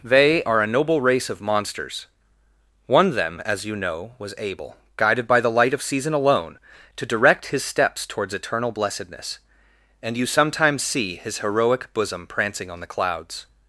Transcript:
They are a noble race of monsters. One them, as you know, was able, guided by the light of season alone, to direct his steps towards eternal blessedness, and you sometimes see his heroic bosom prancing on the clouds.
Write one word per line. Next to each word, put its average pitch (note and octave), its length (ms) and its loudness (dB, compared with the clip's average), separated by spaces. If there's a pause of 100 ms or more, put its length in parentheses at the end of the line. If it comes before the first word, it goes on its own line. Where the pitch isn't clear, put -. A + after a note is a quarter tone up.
They C#3+ 400 6
are A2+ 180 2
a G#2+ 60 2
noble D3+ 320 2
race B2+ 300 2
of F#2+ 120 -6
monsters. G2+ 640 -4 (800)
One E3 240 6
them, E2+ 340 -2
as G2+ 200 -4
you G#2+ 100 -4
know, F#2+ 420 -6
was G2+ 220 -12
able, F#2 380 -8 (200)
guided A2+ 300 2
by A#2+ 140 4
the A#2 100 0
light A#2+ 240 2
of B2 80 -10
season C#3 300 -4
alone, C3+ 440 0 (380)
to - 100 -8
direct A#2+ 420 2
his - 180 -4
steps - 420 0
towards G2+ 280 -6
eternal A#2 380 -4
blessedness, G2+ 680 -6 (640)
and A#2 140 -6
you B2 100 0
sometimes D3 560 2
see F#2+ 340 -2
his - 240 -8
heroic A#2 520 0
bosom G2 340 -4
prancing G#2 440 -4
on F2 100 -12
the F2 60 -12
clouds. E2+ 600 -4 (240)